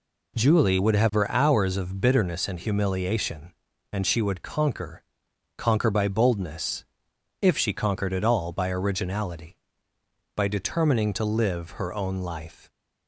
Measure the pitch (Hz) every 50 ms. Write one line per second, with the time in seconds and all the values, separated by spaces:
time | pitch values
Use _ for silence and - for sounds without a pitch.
0 | _ _ _ _ _ _ _ 110 107 135 170 170 120 98 92 95 98 110 104 101
1 | 110 110 - 107 104 - - 120 139 156 139 110 98 95 92 98 92 90 95 98
2 | 101 123 131 127 98 87 85 - - - 92 85 - 110 101 101 104 98 95 92
3 | 90 90 110 113 - - 92 78 73 90 _ _ _ _ _ _ _ _ - 98
4 | 95 - - 120 107 101 95 - - - - 151 151 147 - - 80 78 82 -
5 | _ _ _ _ _ _ _ _ _ _ _ - - 117 110 104 - 113 98 104
6 | 101 101 95 107 117 127 117 101 92 80 80 80 - - - - - _ _ _
7 | _ _ _ _ _ _ _ _ - 190 151 - - - 101 - - 104 98 -
8 | 101 92 95 95 98 113 120 98 82 87 90 - 92 92 92 92 95 101 95 -
9 | 98 90 95 107 107 90 85 78 80 - - _ _ _ _ _ _ _ _ _
10 | _ _ _ _ _ _ _ - 101 101 98 98 - - - 170 160 156 127 113
11 | 107 107 98 - 110 107 107 113 113 101 87 87 85 82 - - 98 90 - 107
12 | 98 95 95 95 90 87 85 78 78 80 - - - _ _ _ _ _ _ _
13 | _